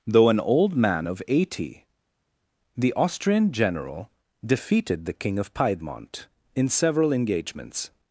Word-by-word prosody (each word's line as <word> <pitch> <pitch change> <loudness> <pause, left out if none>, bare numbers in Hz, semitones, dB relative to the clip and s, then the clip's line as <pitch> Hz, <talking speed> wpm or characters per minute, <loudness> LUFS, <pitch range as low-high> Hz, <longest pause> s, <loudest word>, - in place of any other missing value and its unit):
Though 115 +1 +7
an 110 -1 +3
old 190 - +3
man 95 -9 +1
of 90 +2 -6
eighty, 160 +8 -2 0.9
the 125 0 +1
Austrian 200 +3 +1
general 95 -8 -3 0.3
defeated 125 - 0
the - - -5
King 100 -1 -4
of 100 0 -5
Piedmont 85 -7 -4 0.3
in 130 0 +2
several 155 +2 +2
engagements. 105 - -4
115 Hz, 125 wpm, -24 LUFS, 100-160 Hz, 0.9 s, Though